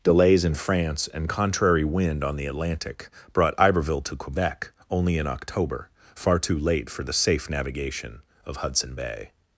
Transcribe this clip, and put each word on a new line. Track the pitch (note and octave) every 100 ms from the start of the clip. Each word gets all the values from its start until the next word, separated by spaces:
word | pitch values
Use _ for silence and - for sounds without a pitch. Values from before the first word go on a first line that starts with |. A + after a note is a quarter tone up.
Delays | F2+ E2+ F2+ F#2+
in | E2+
France | D2+ - F#2 E2 D#2 -
and | D#2+ D#2+
contrary | - G2+ G2 F#2+ E2
wind | D2+ F2+ F2 D2+
on | C#2+
the | D2 C#2+
Atlantic | C#2+ E2 E2 - - - - -
brought | - D#2+ -
Iberville | F#2+ F2+ D2+ C#2+
to | -
Quebec | C2+ - C#2+ F2 - - _ _
only | F2+ F2 D#2+
in | D2+
October, | B1 - G#2+ D#2 C2 - _ -
far | - G2 F2
too | - D#2+
late | D#2 E2 A#1+
for | -
the | C2
safe | - - D2+ -
navigation | D2 C2 C2 C#2 - A1+ A#1 _ _
of | - C#2
Hudson | C#2+ C2 B1+
Bay. | B1+ A#1+ A1 G1+ _ _